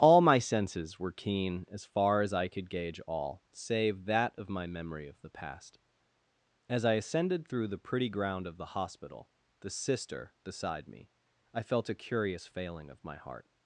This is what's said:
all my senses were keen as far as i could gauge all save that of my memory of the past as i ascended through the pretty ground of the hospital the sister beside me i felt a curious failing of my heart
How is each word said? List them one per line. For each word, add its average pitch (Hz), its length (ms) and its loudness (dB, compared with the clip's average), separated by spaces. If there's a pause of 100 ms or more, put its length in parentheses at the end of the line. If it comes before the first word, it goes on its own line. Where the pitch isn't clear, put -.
all 165 200 12
my 147 180 8
senses 95 600 0
were 92 120 -2
keen 95 580 -2
as - 160 -12
far 104 380 4
as 104 100 0
i 92 140 0
could 92 240 -8
gauge 85 340 -4
all 76 460 -6
save 107 540 0
that 110 300 2
of 104 140 -10
my 92 160 -2
memory 82 420 -8
of - 140 -18
the 80 80 -16
past - 480 -14 (920)
as 123 160 0
i 113 100 6
ascended 165 540 0
through 117 200 -2
the 98 100 -4
pretty 127 320 -2
ground 98 380 -2
of 85 100 -12
the - 160 -12
hospital - 560 -8 (300)
the 98 100 -10
sister - 640 -4 (100)
beside 85 440 -6
me - 240 -20 (420)
i 117 80 -2
felt 117 260 0
a 113 60 -4
curious 101 540 -2
failing 85 420 -8
of - 140 -20
my 78 120 -10
heart 64 300 -14 (200)